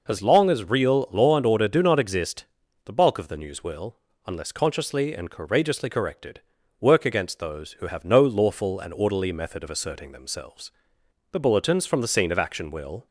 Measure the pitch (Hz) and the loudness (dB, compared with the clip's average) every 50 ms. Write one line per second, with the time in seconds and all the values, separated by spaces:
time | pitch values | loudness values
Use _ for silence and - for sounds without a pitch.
0 | _ - 110 - 98 107 156 202 202 190 165 117 98 87 117 131 131 127 131 139 | _ -6 -6 -2 4 6 6 6 6 6 2 0 0 0 0 2 4 4 4 2
1 | 127 - - 98 120 147 156 147 123 117 110 107 107 104 107 160 180 180 165 147 | 0 0 2 4 4 4 4 4 4 2 4 4 2 2 2 2 4 4 4 4
2 | 120 107 95 92 82 - - - - _ _ _ _ _ _ _ _ - 101 135 | 2 0 -2 -2 -2 -2 -6 -12 -16 _ _ _ _ _ _ _ _ -6 2 4
3 | 180 151 - - 85 76 85 73 76 73 71 - - 87 78 73 90 117 - _ | 4 4 4 0 -10 -8 -10 -10 -10 -12 -12 -10 -8 -8 -8 -8 -10 -12 -12 _
4 | _ _ _ _ _ - 90 82 76 - - - 151 160 143 - 151 - - 139 | _ _ _ _ _ -10 -10 -8 -8 -10 -4 0 -2 0 0 -4 -8 -4 -4 -4
5 | 139 151 - - 113 104 - - 82 - 107 143 160 151 139 - - 120 - 127 | -4 -4 -6 -10 -10 -12 -12 -14 -6 -2 0 0 0 0 -4 -4 -6 -4 -4 -4
6 | 98 80 - _ - 71 - - _ _ _ _ _ _ _ _ 104 127 160 156 | -4 -4 -6 _ -18 -18 -18 -18 _ _ _ _ _ _ _ _ 4 4 4 6
7 | - 127 110 107 92 82 - - 87 80 76 76 - - - - 95 85 90 82 | 4 0 -2 -2 -4 -4 -8 -8 -8 -8 -8 -10 -12 -14 -12 -10 -8 -8 -8 -8
8 | - 90 110 131 143 135 110 101 107 104 - - 107 95 92 98 - 85 82 90 | 0 4 6 6 6 6 4 2 2 2 2 0 -4 -4 -4 -6 -8 -10 -4 0
9 | 104 104 98 95 95 92 87 80 82 - - 85 - 73 73 - - 82 76 73 | 0 0 2 0 -2 -2 -4 -6 -8 -8 -8 -12 -10 -8 -8 -8 -6 -8 -10 -12
10 | 71 69 69 67 67 - - - 65 - _ - - - _ _ _ _ _ _ | -14 -18 -18 -16 -12 -12 -12 -12 -12 -16 _ -20 -20 -20 _ _ _ _ _ _
11 | _ _ _ _ _ _ - 180 143 127 107 98 - - 170 185 - - - 135 | _ _ _ _ _ _ -8 0 2 4 4 4 2 2 0 0 0 -2 -2 -2
12 | 117 - - 113 92 82 87 92 82 - - - 87 76 76 78 69 69 85 113 | 0 0 2 0 2 2 0 -2 -2 -4 -6 -10 -10 -10 -10 -12 -10 -10 -12 -14
13 | - _ | -14 _